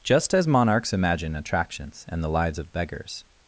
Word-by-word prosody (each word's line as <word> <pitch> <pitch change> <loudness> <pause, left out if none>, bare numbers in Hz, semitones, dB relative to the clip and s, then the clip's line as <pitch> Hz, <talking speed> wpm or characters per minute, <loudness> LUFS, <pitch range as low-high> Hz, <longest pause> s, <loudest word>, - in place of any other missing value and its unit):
"Just 160 - +3
as 185 -3 +4
monarchs 120 -5 +4
imagine 85 -4 0
attractions 75 - -5
and 80 0 -5
the 80 - -3
lives 80 0 -1
of - - -9
beggars." - - -7
85 Hz, 175 wpm, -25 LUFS, 80-120 Hz, -, as